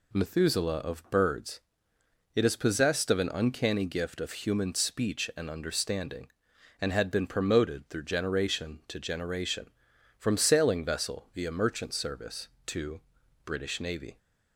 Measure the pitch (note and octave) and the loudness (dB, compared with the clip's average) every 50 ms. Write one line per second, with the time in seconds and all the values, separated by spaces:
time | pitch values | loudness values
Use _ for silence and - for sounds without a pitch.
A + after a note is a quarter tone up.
0 | _ _ - G2 F#2 - - E3+ F#3 E3 - F#2+ E2+ E2 D#2+ D2+ - E2 E2 - | _ _ 0 0 0 2 2 4 4 4 4 2 0 0 -2 -2 -4 -6 -8 -8
1 | - - - G2 F#2+ E2+ C#2+ A1+ A1+ - - - _ _ _ _ _ _ _ _ | -6 2 4 4 4 4 2 -4 -8 -12 -14 -14 _ _ _ _ _ _ _ _
2 | _ _ _ _ _ _ _ - A2 A#2 - - - A2+ G2 G#2 C3+ D3 D#3 - | _ _ _ _ _ _ _ 4 4 4 2 4 2 2 4 6 4 4 4 0
3 | - - G#2+ F#2 F2+ - - F2+ A2+ B2 B2+ - B2 A2 G#2+ G2+ G2 F2 - F2 | 2 2 2 2 2 0 0 0 0 0 0 2 0 2 2 2 -2 -2 0 -2
4 | E2+ E2 - - D#2+ - - - - G#2+ G2+ G#2 G2 F#2 F2 - - - - - | -2 -2 -4 -8 -8 -8 -8 -4 -2 0 0 2 0 -2 0 -2 -2 -2 -2 -2
5 | B2 G#2 D#2 - - - - - E2+ D2+ D#2 E2 D#2 D#2+ - - - - G2+ G2 | -4 -2 -2 -4 -6 -6 -6 -10 -8 -8 -8 -8 -8 -4 -4 -4 -2 -2 -2 -4
6 | F2+ - - B1+ - _ _ _ _ _ _ _ - - _ _ G2 G2 F2 G#2 | -4 -6 -8 -12 -14 _ _ _ _ _ _ _ -20 -20 _ _ -2 0 2 2
7 | G2+ F#2 F#2+ G2+ F#2 - - G#2 F#2+ G2 G#2+ A#2 A#2 E2 C#2+ C#2+ C#2+ _ - D#2+ | 0 2 2 0 0 0 0 0 4 6 6 6 6 4 -2 -10 -12 _ -10 -10
8 | C#2+ - F2+ F2 F2+ F#2+ F#2+ F#2+ G2 F#2+ - - E2 D#2 D2+ D2+ _ - - D#2 | -4 -2 -2 -2 0 0 2 2 2 2 -2 -4 -4 -10 -12 -14 _ -12 -12 -8
9 | - - E2+ E2+ F2 F2 F2+ F2+ F2+ - - - - - _ _ _ _ _ _ | -6 -6 -4 -4 -4 -4 -4 -4 -2 -4 -4 -6 -8 -14 _ _ _ _ _ _
10 | _ _ _ _ - A2 G#2+ G#2 - - D3+ D#3 D#3+ C3 F#2+ F2 D#2+ E2 - - | _ _ _ _ 0 0 2 4 6 6 6 6 6 4 2 0 0 -2 -2 -2
11 | - - - - - _ _ F2+ F2 E2 D#2+ F2 G#2+ A#2 - - - D#2 - - | -4 -6 -6 -10 -12 _ _ -6 -6 -4 -2 0 0 0 0 -4 -8 -6 -6 -6
12 | - D2 C#2 C2 A1+ A1+ - - - - _ _ _ - - F2+ D2+ D2+ D2+ - | -4 -6 -8 -8 -12 -12 -12 -12 -14 -14 _ _ _ -8 -6 -6 -6 -6 -8 -12
13 | _ _ _ _ _ _ _ _ _ - D#2+ C#2+ C#2 C#2 - - E2+ F2 F2 E2 | _ _ _ _ _ _ _ _ _ -8 -6 -6 -6 -8 -6 -6 -4 -4 -6 -6
14 | - - - _ _ _ _ _ _ _ _ | -8 -14 -18 _ _ _ _ _ _ _ _